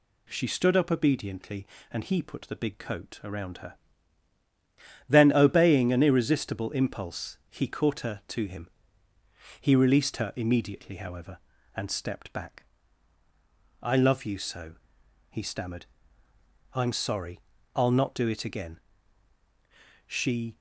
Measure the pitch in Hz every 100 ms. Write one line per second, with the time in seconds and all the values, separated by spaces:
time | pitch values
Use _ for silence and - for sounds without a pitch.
0 | _ _ _ - 127 - 180 185 175 165
1 | 147 131 101 92 - 101 95 - - 117
2 | - 190 - - - 104 113 - - 95
3 | 92 - 104 104 92 87 90 - _ _
4 | _ _ _ _ _ _ _ _ - -
5 | - 143 147 139 143 170 170 143 120 127
6 | 147 127 113 147 - 110 113 139 131 -
7 | 90 - - - _ - 135 - 151 -
8 | 120 104 - - 101 90 87 _ _ _
9 | _ _ _ _ - - - 131 127 139
10 | 131 - 104 127 110 120 104 101 - -
11 | 98 90 82 90 _ _ _ - 101 -
12 | - - - - 85 - _ _ _ _
13 | _ _ _ _ _ _ _ _ 117 131
14 | 131 131 110 98 - 87 80 82 _ _
15 | _ _ _ - 101 - 90 87 - _
16 | _ _ _ _ _ _ _ 131 123 117
17 | - 104 87 90 _ _ _ - 123 123
18 | 135 - 117 110 113 107 82 85 _ _
19 | _ _ _ _ _ _ _ _ - _
20 | _ - 135 120 117 107